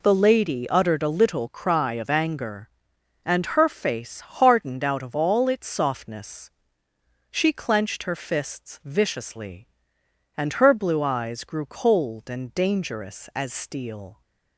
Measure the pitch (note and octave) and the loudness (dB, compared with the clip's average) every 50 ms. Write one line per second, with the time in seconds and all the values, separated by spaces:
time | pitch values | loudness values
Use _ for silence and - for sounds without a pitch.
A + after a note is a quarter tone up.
0 | - G#3 G3 F#3+ G3+ G#3+ A3+ A3+ G#3 E3+ C#3 B2 A#2+ - C#3 F3+ F#3 F3+ D#3+ C#3+ | 4 4 4 6 6 6 6 6 4 0 -2 -4 -2 0 2 2 4 2 0 0
1 | D#3 D3+ D3+ F3 A3+ A3 - C#3+ A#2 A#2 - - - F#3+ E3+ D#3+ C#3 B2 A#2 A#2 | 0 -2 4 2 2 2 2 -4 -4 -6 -8 -6 -2 0 0 2 0 -2 -4 -4
2 | A2 - D3 D#3 D#3+ D#3+ D#3+ C3+ B2+ A2 G#2 G2 G#2+ _ _ _ _ _ _ _ | -2 0 0 0 0 0 -4 -6 -6 -8 -8 -12 -16 _ _ _ _ _ _ _
3 | _ _ _ _ _ - F3 F3+ F3 - - D#4 D#4+ D4+ - - - D#3+ A#2+ A2+ | _ _ _ _ _ 0 0 0 0 0 2 4 2 2 2 -4 -4 -4 -4 -4
4 | A#2+ - - - - - - - C4 B3+ A#3+ A3+ - C3+ B2+ C3 C#3+ C#3+ C#3 C3+ | -8 -12 -16 -18 -18 -18 0 6 6 6 6 6 2 -4 -6 -2 -2 -2 -2 -2
5 | C3 B2 - D3 D#3+ F3 G#3 A#3 B3+ B3+ C4 - - - - - E3 C#3 B2+ - | -6 -4 -2 0 2 2 2 2 2 0 -2 -4 -6 -10 -2 0 0 0 0 -4
6 | - - A2 G#2 G2+ - - - - - _ _ _ _ _ _ _ _ _ _ | -10 -12 -12 -12 -12 -14 -18 -20 -20 -20 _ _ _ _ _ _ _ _ _ _
7 | _ _ _ _ _ _ - - - D#4 D4 - - - A3 G#3 G#3+ G#3+ - - | _ _ _ _ _ _ -4 0 2 2 0 0 0 2 2 2 2 0 -6 -8
8 | - F#3+ F3 - - - F3 D3 C#3 - - - _ - - - _ C#3+ C#3 F#3+ | -6 -6 -6 -8 -4 -2 -2 -2 -2 -4 -12 -16 _ -20 -20 -16 _ -4 0 0
9 | G#3+ G3 - B2+ A2+ - - A2+ G#2+ G2 F2 F#2 A2+ _ _ _ _ _ _ _ | 0 0 -2 -8 -10 -12 -10 -10 -10 -10 -10 -14 -18 _ _ _ _ _ _ _
10 | _ _ _ _ _ _ _ - D3 D3+ - - B3+ C#4 C4+ G#3 G#3 F3 D#3+ D3+ | _ _ _ _ _ _ _ -4 -4 -4 2 6 6 6 6 4 0 0 0 0
11 | D3 C#3 C3 A#2+ A#2 A#2 A#2+ - - - - D#3 D3 _ - - - A#3 A3 F3+ | 0 0 0 -2 -4 -4 -6 -10 -10 -8 -8 -8 -8 _ -12 0 2 2 4 4
12 | D3 A#2 A2+ A2 - - B2 B2+ B2+ A#2+ _ F3 F#3 F#3+ G3+ G3 F3+ - A#2+ A2 | 2 -2 -6 -10 -10 -10 -8 -8 -8 -6 _ -2 0 0 0 -2 -4 -6 -8 -8
13 | G2 F#2 - - - - _ - C#3 B2+ - - - _ - C#3 B2+ A2+ G#2+ G#2 | -8 -12 -14 -16 -20 -10 _ -8 -6 -6 -8 -12 -12 _ -8 -8 -8 -8 -8 -10
14 | G2+ F#2 A2 _ _ _ _ _ _ _ _ | -14 -16 -18 _ _ _ _ _ _ _ _